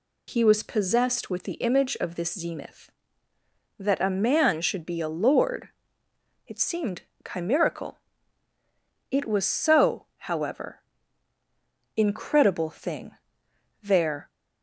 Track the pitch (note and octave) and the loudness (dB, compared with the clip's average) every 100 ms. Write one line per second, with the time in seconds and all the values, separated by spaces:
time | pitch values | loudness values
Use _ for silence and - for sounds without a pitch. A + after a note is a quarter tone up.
0 | _ _ - A#3 A3+ G#3+ - A3 F#3 A#3 | _ _ -6 2 4 4 2 -4 2 2
1 | B3 - - F3+ - - A#3 C4 C4 - | 2 -2 -4 -4 -4 -2 2 2 2 -2
2 | E3+ E3+ E3+ - E3+ D#3+ - - - _ | -6 -4 -6 -6 -6 -6 -10 -18 -20 _
3 | _ _ _ _ _ _ _ _ G3+ F#3+ | _ _ _ _ _ _ _ _ -2 0
4 | F#3+ F#3+ A3 D4+ C4 D#3+ F3 F#3 D#3+ E3+ | 0 2 2 4 2 0 -4 -6 -6 -4
5 | D#3 D#3+ A3 D4 E3+ - - _ _ _ | -4 2 4 4 2 -2 -12 _ _ _
6 | _ _ _ _ - A3 - E4+ C#4 F3+ | _ _ _ _ -16 -8 -6 -4 -4 -6
7 | _ _ - F#3 F3 D4 C4+ - E2+ - | _ _ -10 -6 0 2 2 0 -12 -12
8 | _ _ _ _ _ _ _ _ _ _ | _ _ _ _ _ _ _ _ _ _
9 | _ C#4 C4 G#3 F#3+ - - D#4 F3+ - | _ -4 0 -2 -2 -2 2 4 4 0
10 | _ _ - E3 D3 - - - _ _ | _ _ -6 -4 -4 -6 -12 -14 _ _
11 | _ _ _ _ _ _ _ _ _ - | _ _ _ _ _ _ _ _ _ 0
12 | G#3 G3+ - D4 A3+ F3 D#3 - - D#3 | 0 -2 0 4 4 2 -6 -6 -10 -8
13 | - - _ _ _ _ _ _ G3+ F#3+ | -12 -20 _ _ _ _ _ _ 2 2
14 | D#3+ D3 - _ _ _ | 2 -4 -10 _ _ _